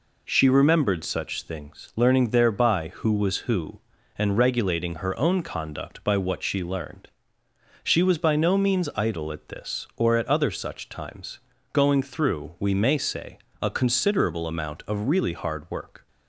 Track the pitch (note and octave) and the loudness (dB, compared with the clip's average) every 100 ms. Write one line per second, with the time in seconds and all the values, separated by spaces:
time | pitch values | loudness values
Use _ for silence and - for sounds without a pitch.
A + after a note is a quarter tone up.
0 | _ _ - - C3+ C3+ D3 E3 A2 F2+ | _ _ -4 2 4 6 6 4 2 -2
1 | - E2+ D#2 - - D#2 D2+ - - - | -2 -6 -4 -10 -8 -10 -10 -18 -10 2
2 | B2 C3 A#2+ A#2+ A#2+ G#2+ A#2+ F#2 D#2+ - | 4 4 4 4 2 4 2 2 -2 -2
3 | A2+ G#2 G2+ - - F#2 D#2 - _ _ | 0 2 0 -2 -2 -2 -2 -12 _ _
4 | _ - G#2 G2+ B2 A#2+ G2 E2+ E2+ E2 | _ -4 0 4 2 2 0 -2 -4 -4
5 | F#2+ - D3+ F#3 - - D#2 D2+ D#2 - | -4 0 0 0 -2 -6 -6 -8 -10 -4
6 | - G2+ F#2 E2+ - G2 F2 F#2 D#2 - | 0 2 0 -2 -4 -4 -4 -4 -6 -12
7 | - _ _ _ _ _ _ _ - E3 | -20 _ _ _ _ _ _ _ -2 2
8 | F#3 E3 D#3+ D3+ E3 G3 G3 F#3+ F3 - | 2 2 2 2 2 2 2 0 -2 -2
9 | A2 F2 D#2 D2+ - - - - - - | -2 -2 -4 -6 -10 -12 -10 -10 -12 0
10 | A#2 A#2 A#2 D3+ C3 - D#2 - - - | 2 2 2 0 0 -2 -8 -10 -12 -10
11 | D#2 - - - _ _ _ - C#3+ C#3 | -10 -10 -16 -16 _ _ _ 2 4 4
12 | C3+ - C#3+ D#2 D2 - G2+ G2 A2+ D3+ | 0 -2 0 0 -6 -4 0 2 2 0
13 | - D#2+ D2+ - _ _ G#2+ - B2 - | -4 -8 -10 -18 _ _ -4 0 0 2
14 | G3+ G#3 F#2+ E2+ E2 E2 D#2 D2+ - G#2 | 0 2 0 0 -4 -4 -6 -8 -6 -4
15 | A2 F3+ G#2+ D#2+ E2 D#2 D#2 E2+ - - | 0 0 0 -4 -4 -6 -6 -10 -10 -20
16 | _ _ | _ _